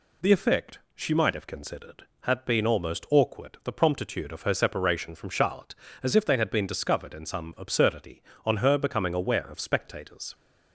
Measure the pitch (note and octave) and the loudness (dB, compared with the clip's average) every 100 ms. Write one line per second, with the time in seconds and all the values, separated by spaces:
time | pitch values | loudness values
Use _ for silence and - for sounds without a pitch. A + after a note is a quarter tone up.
0 | _ _ F#3 G3 - G#2 - - _ - | _ _ 4 4 6 0 -2 -20 _ -10
1 | - D#3 C#3 D#2+ - D2+ D2 - E2 - | 0 2 2 0 -10 -12 -10 -10 -12 -20
2 | - _ - B2+ - A2+ A2 G#2+ E2 F2 | -20 _ -2 -2 0 2 2 2 0 -6
3 | - D3 B2 - - - - - D#3+ C#3+ | 4 4 4 -2 -16 -8 -8 2 2 2
4 | G#2 - E2 D#2+ G2+ G2 A2+ G2 F#2 F2 | -6 -6 -8 -4 -2 2 0 2 0 0
5 | - D#2+ F#2+ - G#2 - - - - - | -4 -10 -10 0 0 0 -14 -18 -18 -6
6 | B2+ G3+ G3+ B2+ A2 A2 G2 F#2+ - C3+ | 2 2 2 0 2 0 0 -4 -2 -2
7 | - D#2 D#2+ F2+ D#2+ - G2 - B2 F2 | -2 -12 -8 -6 -8 -10 -4 4 4 2
8 | - - _ - A2 G#2+ B2+ C#3+ C#3 A2 | -16 -20 _ -6 -2 2 2 2 0 0
9 | F#2 F2+ G2 G#2+ - D#2 - C3+ - D2+ | 0 0 0 -2 -2 -12 -4 -4 -4 -14
10 | D2+ - - - _ _ _ | -14 -14 -16 -16 _ _ _